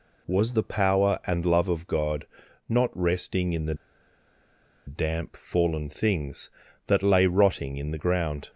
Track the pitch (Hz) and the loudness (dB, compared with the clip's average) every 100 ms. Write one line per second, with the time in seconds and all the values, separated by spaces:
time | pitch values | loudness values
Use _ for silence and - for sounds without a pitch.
0 | _ _ - 92 113 117 - 107 95 98 | _ _ -2 0 2 0 -2 0 2 4
1 | 101 95 - 87 85 85 92 82 82 80 | 2 0 -2 0 2 2 2 -2 -2 -2
2 | 76 76 - - - _ - 117 123 - | 0 -4 -8 -20 -20 _ -2 0 0 0
3 | 87 90 - 92 90 85 78 76 _ _ | 0 0 -2 -2 0 -2 -2 -4 _ _
4 | _ _ _ _ _ _ _ _ - 71 | _ _ _ _ _ _ _ _ -16 -4
5 | 80 82 78 - - 87 85 80 76 - | -2 -2 -6 -12 -4 0 2 0 -6 -2
6 | 110 87 71 67 - _ - _ - 101 | 0 0 -4 -8 -14 _ -20 _ -2 0
7 | 98 95 92 90 101 - 69 69 73 78 | 2 4 4 4 2 2 -8 -6 -6 -2
8 | 90 90 82 73 - | -2 0 -2 -6 -10